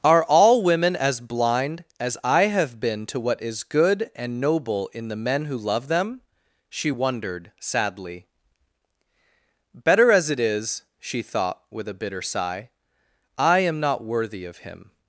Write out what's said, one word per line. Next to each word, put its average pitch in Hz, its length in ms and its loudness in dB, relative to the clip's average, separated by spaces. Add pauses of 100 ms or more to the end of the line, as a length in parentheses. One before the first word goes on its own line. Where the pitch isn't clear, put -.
"Are 160 200 6
all 202 400 6
women 175 320 2
as 131 260 -2
blind 120 640 -2 (160)
as 123 240 -4
I 143 240 4
have 156 320 -2
been 107 280 -4
to 135 120 -6
what 117 220 -2
is 113 220 -8
good 185 520 2
and 123 260 -6
noble 127 520 0
in 117 160 -8
the 110 60 -6
men 127 300 -2
who 143 120 -6
love 110 320 -2
them?" 202 320 -2 (480)
she - 220 -4
wondered, 107 720 -4
sadly. 95 680 -4 (1500)
"Better 196 360 4
as 175 200 4
it 135 100 -2
is," 110 440 -2 (160)
she - 220 -6
thought, 95 480 -4
with 107 180 -8
a 101 60 -8
bitter 95 280 -8
sigh; 95 480 -6 (680)
"I 165 240 4
am 165 200 -2
not 139 240 0
worthy 110 420 -4
of 87 120 -12
him." 90 340 -16 (160)